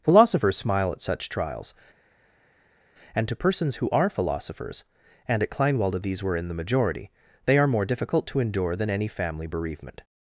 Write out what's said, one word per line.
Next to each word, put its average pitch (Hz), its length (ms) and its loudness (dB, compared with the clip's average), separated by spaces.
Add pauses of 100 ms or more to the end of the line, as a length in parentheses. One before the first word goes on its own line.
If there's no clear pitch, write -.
Philosophers 170 540 6
smile 98 360 0
at - 100 -10
such - 280 -4
trials; 69 440 -6 (1400)
and 110 120 0
to 113 80 -4
persons 170 420 0
who - 140 -2
are 165 180 2
philosophers, - 760 -6 (420)
and 110 160 0
at - 80 -2
Kleinwalde 107 500 0
these 95 220 -4
were 92 140 0
in 87 120 -4
the 85 60 -6
majority, 90 560 -2 (340)
they 139 140 4
are 143 80 4
more 113 180 2
difficult 127 420 -2
to - 120 -2
endure 98 380 0
than 107 120 -2
any 104 180 -2
family 82 400 -6
bereavement. 80 560 -6 (240)